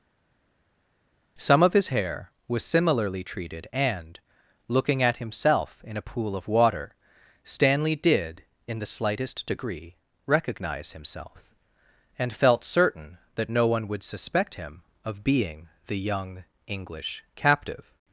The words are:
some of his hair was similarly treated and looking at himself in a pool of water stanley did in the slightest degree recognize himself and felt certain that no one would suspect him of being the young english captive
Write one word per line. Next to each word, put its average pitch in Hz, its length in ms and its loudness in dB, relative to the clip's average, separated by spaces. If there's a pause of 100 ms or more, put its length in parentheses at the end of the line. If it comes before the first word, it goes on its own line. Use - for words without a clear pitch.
(1400)
some 143 240 6
of 180 120 6
his 202 160 2
hair 95 420 -4 (160)
was 117 180 -2
similarly 113 580 2
treated 82 480 -10
and 95 480 -4 (480)
looking 131 360 2
at 120 140 2
himself 113 680 0
in 107 120 -10
a 104 60 -4
pool 107 340 -4
of 92 120 -6
water 107 480 4 (480)
stanley 147 520 2
did 95 480 0 (220)
in 113 140 -6
the 107 60 -4
slightest 107 640 -2
degree 85 500 -6 (300)
recognize 92 680 -2
himself - 520 -10 (760)
and 123 160 -2
felt 127 300 4
certain - 540 0 (160)
that 110 160 -4
no 117 180 4
one 113 220 0
would 101 140 -4
suspect - 520 -2
him 78 300 -12 (200)
of 104 200 -8
being 85 440 0 (200)
the 104 100 -4
young 95 460 -4 (220)
english 87 580 -10 (120)
captive - 580 0 (180)